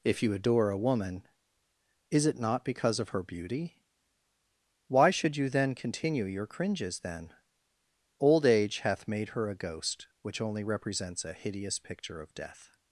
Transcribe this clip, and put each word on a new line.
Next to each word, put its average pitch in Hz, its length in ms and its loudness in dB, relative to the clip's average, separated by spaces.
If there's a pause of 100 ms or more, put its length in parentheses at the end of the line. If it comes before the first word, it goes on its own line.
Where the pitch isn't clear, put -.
If 107 200 2
you 110 100 2
adore 107 380 4
a 98 60 -2
Woman, 98 500 -2 (800)
is 147 160 2
it 151 120 2
not 120 260 0
because 117 360 0
of 110 100 -4
her 95 120 -2
Beauty? 92 600 -8 (1040)
Why 135 240 8
should 160 240 0
you 139 140 0
then 135 260 2
continue 127 500 -2
your 95 220 -4
Cringes, 170 540 -4
then 82 340 -10 (840)
Old 147 260 6
Age 107 340 4
hath - 280 -2
made 107 220 -4
her 110 200 -4
a 98 60 -6
Ghost, - 520 -8 (140)
which - 180 -8
only 107 240 -4
represents 101 600 -4
a 82 80 -8
hideous 98 460 -6
Picture - 420 -12
of 76 120 -16
Death? - 440 -14 (140)